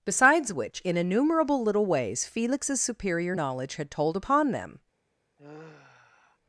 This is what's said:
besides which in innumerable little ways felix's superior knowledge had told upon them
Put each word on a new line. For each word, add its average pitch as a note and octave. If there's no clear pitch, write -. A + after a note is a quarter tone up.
besides C4
which A#2+
in F3
innumerable C4+
little G#3+
ways B2+
felix's B3
superior F3+
knowledge C3+
had D3
told D#3+
upon C#4+
them F#2